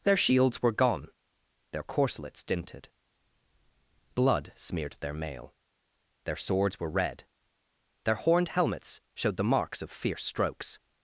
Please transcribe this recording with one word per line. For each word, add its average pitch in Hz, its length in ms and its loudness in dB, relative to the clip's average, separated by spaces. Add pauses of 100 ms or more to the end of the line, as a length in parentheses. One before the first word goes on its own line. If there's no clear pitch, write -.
Their 196 140 4
shields 127 460 4
were 120 80 6
gone, 107 380 2 (640)
their 76 100 -4
corselets - 600 -2
dinted. - 460 -4 (1300)
Blood 113 400 2
smeared 78 440 -4
their 73 140 -6
mail; 71 400 -8 (720)
their 78 140 -4
swords 98 420 0
were 82 100 -4
red. 82 360 -4 (800)
Their 110 100 2
horned 170 340 2
helmets - 500 -2 (140)
showed 101 240 -2
the 104 140 2
marks 104 320 0
of 78 80 -10
fierce - 320 -4
strokes. - 580 -2 (240)